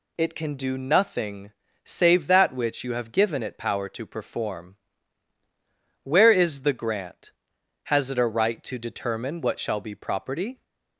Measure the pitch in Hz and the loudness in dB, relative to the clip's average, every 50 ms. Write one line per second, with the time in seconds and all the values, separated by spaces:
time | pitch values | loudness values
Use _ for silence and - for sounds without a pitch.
0 | _ _ _ - 165 165 - - 165 151 147 131 131 131 131 131 131 131 147 180 | _ _ _ -2 -2 -2 -2 -6 -4 -4 -4 -2 -2 -4 -2 -4 0 2 2 2
1 | 196 - - - 110 104 101 98 98 104 _ _ _ _ _ _ _ - - - | 2 2 -4 -4 -4 -4 -6 -10 -14 -16 _ _ _ _ _ _ _ -6 0 4
2 | 180 170 175 180 143 147 180 190 190 - 156 127 120 113 - - - 123 117 120 | 6 6 6 4 4 4 4 4 4 2 0 -2 -2 -2 -2 -4 -6 -4 -4 -4
3 | 117 113 110 180 202 196 165 131 117 101 - - - 110 101 101 98 98 - - | -6 -2 0 0 0 2 0 -4 -4 -6 -8 -4 -2 0 0 0 -2 -4 -6 -10
4 | 113 - - 110 101 - - 123 113 107 95 85 87 92 101 _ _ _ _ _ | -10 -8 -8 -10 -10 -6 -6 -4 -4 -4 -6 -8 -12 -16 -20 _ _ _ _ _
5 | _ _ _ _ _ _ _ _ _ _ _ _ _ _ _ _ _ _ _ _ | _ _ _ _ _ _ _ _ _ _ _ _ _ _ _ _ _ _ _ _
6 | _ 135 147 185 214 233 208 185 175 170 143 139 131 147 131 113 120 113 110 101 | _ 2 4 6 6 8 6 6 2 2 0 0 0 -2 0 0 -2 -2 -2 -2
7 | 92 87 - _ - - _ _ _ _ _ _ _ _ _ _ _ - 147 147 | -4 -8 -12 _ -20 -20 _ _ _ _ _ _ _ _ _ _ _ 0 0 0
8 | 135 127 135 123 123 117 104 113 110 117 120 110 - - 131 120 110 117 - - | 0 0 0 0 0 0 2 2 0 0 0 -4 -8 -8 -8 -6 -6 -8 -8 -4
9 | - 123 113 113 120 135 170 170 139 123 - - - - 110 104 95 107 101 _ | -4 -4 -4 -2 -4 -6 -6 -2 -2 -2 -2 -2 -4 -4 -4 -4 -4 -8 -10 _
10 | - - 104 95 _ - 135 156 190 240 262 _ _ _ _ _ _ _ _ | -4 -4 -4 -4 _ -6 -6 -6 -6 -8 -8 _ _ _ _ _ _ _ _